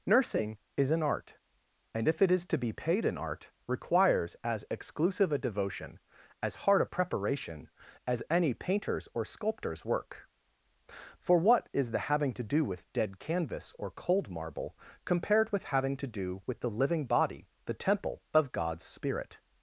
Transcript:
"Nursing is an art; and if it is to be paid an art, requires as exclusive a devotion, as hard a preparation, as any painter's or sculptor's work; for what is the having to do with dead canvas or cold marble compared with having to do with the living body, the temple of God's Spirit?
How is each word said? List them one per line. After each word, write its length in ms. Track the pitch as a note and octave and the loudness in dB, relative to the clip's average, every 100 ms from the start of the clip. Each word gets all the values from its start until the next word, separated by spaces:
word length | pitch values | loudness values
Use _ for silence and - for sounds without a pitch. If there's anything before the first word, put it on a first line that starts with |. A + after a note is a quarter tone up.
| - | 6
"Nursing 500 | A3+ - - G#2+ A2 _ - | 4 4 -2 -2 -8 _ 0
is 120 | C3+ | 2
an 140 | E3 | 2
art; 340 | D3+ F2+ - - _ _ _ _ _ | 2 -2 -6 -20 _ _ _ _ _
and 140 | A2+ A#2+ | 0 0
if 160 | E3 | 4
it 80 | F#3 | 4
is 140 | F3+ | 4
to 120 | F3 C#3+ | 2 0
be 160 | A#2+ | 0
paid 320 | - - G3 | -2 0 0
an 140 | E3 D#2+ | 0 -2
art, 320 | D#2+ D2 - _ - | -4 -6 -10 _ -4
requires 680 | B2+ - F3 F#3+ G2+ E2+ - | -4 2 4 6 4 0 -4
as 220 | A#2 A2+ - | -4 -4 -4
exclusive 600 | A2+ - - F3 F#3+ F#3 | -4 -4 0 0 2 0
a 60 | C#3+ | 2
devotion, 640 | A#2+ G2+ G2 - D#2 F2+ _ - - _ | -2 -2 -2 -4 -10 -14 _ -20 -20 _
as 240 | A2 - | -6 0
hard 160 | - G3 | 2 4
a 60 | B2+ | 2
preparation, 840 | - F3+ G#2+ G2+ C#3 - D#2 E2 _ - - - | 0 -2 0 0 -2 -4 -10 -12 _ -20 -10 -4
as 160 | B2 - | -4 0
any 280 | E3+ E3 | 2 2
painter's 520 | A2+ - G3+ - E2 - | -2 -2 -2 0 -4 -4
or 100 | A#2 | -6
sculptor's 600 | A2 - G#3 - F#2 E2 | -4 -4 -6 -4 -6 -6
work; 400 | A2+ A2 - - - _ _ _ _ _ - | -2 -2 -2 -18 -18 _ _ _ _ _ -20
for 520 | - - - - F3 | -18 -18 -10 2 4
what 300 | F3+ A#3 - | 6 4 2
is 180 | C#3+ A#2+ | -2 0
the 160 | A2 - | -2 0
having 260 | D3 C#3+ | 2 2
to 100 | A#2 | -2
do 180 | G#2+ D3 | -2 0
with 240 | B2 F2+ - | 0 -4 -4
dead 260 | A#2+ G#2+ F#2+ | -2 -2 -4
canvas 560 | - F3 C#3 D#2 - - | -4 -2 -2 -6 -8 -8
or 140 | G2 | -8
cold 380 | - - F#3+ A#2 | -6 -2 0 -2
marble 500 | E2+ E2 D2 C#2+ _ - - | -8 -6 -6 -8 _ -20 -16
compared 460 | - F3 - G#3+ G#3+ | -2 -2 2 2 2
with 140 | G3 | -2
having 320 | - C3+ C3+ C#3 | 0 0 0 -2
to 100 | B2+ | -4
do 360 | G#2 F#2 F#2 - | -2 -4 -4 -6
with 140 | A#2 | -4
the 100 | B2 | -2
living 340 | G#2 C#3 E3 | 0 0 0
body, 440 | B2+ B2 D#3 C#2 - _ | 2 2 2 -2 -16 _
the 100 | - | -8
temple 480 | - - G3+ C#2+ - _ | -2 0 0 -2 -6 _
of 200 | D3+ C#3 | 2 2
God's 320 | G2+ E2 E2 | -2 -2 -4
Spirit? 560 | - - C#3 F#2 - - _ _ | -8 -6 -4 -4 -6 -14 _ _